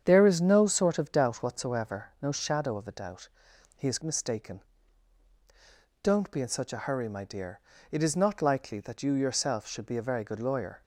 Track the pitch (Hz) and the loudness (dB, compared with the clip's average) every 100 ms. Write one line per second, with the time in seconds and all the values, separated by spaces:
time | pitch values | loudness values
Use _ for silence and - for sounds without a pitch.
0 | - 185 202 170 180 208 208 - 175 160 | 8 8 8 6 6 6 6 4 0 0
1 | 147 156 127 113 120 - 131 120 110 98 | 0 2 2 0 -6 -6 -4 -4 -4 -8
2 | - _ 139 143 - 151 143 104 104 - | -12 _ -6 -4 -2 -2 -2 -6 -8 -10
3 | 95 90 - _ _ _ _ _ 139 120 | -12 -12 -20 _ _ _ _ _ -4 -4
4 | 160 - - 110 - 92 _ _ _ _ | -4 -4 -4 -6 -6 -16 _ _ _ _
5 | _ _ _ _ _ _ - - _ _ | _ _ _ _ _ _ -20 -20 _ _
6 | 202 208 190 151 123 - 127 113 - 131 | 0 0 0 -4 -4 -4 -6 -6 -4 -4
7 | 117 101 98 101 92 - _ - - 151 | -4 -6 -8 -8 -8 -10 _ -20 -8 -2
8 | 156 180 202 202 147 135 - 104 113 117 | 0 2 0 2 0 0 -4 -12 -10 -6
9 | 139 139 135 - 147 110 - - 110 120 | -2 0 0 -2 -2 -4 -6 -12 -6 -6
10 | 113 123 104 107 120 135 92 - | -2 -4 -4 -4 -2 -2 -6 -10